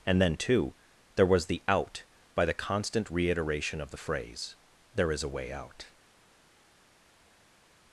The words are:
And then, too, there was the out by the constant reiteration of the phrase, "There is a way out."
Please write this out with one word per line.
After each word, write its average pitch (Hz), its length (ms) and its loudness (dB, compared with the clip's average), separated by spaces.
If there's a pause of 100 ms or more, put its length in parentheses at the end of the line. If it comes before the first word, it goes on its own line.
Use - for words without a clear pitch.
And 92 160 6
then, 87 140 4
too, 80 380 0 (420)
there 98 100 8
was 90 220 4
the 85 200 -4
out - 380 0 (300)
by 90 100 2
the 82 80 0
constant 104 560 -4
reiteration 82 720 -2
of 71 100 -8
the - 60 -14
phrase, 60 600 -8 (360)
"There 85 200 0
is 76 100 -4
a 73 60 -6
way 65 240 -8
out." - 380 -14 (2000)